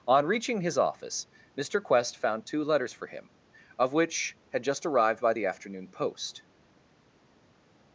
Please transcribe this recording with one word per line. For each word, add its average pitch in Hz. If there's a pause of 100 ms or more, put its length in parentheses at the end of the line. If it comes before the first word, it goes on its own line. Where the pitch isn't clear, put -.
On 143
reaching 226
his 175
office, - (280)
Mister 131
Quest 120
found 113
two 151
letters 143
for -
him, - (480)
of 131
which - (100)
had 123
just 139
arrived 113
by 113
the 110
afternoon 92
post. - (1500)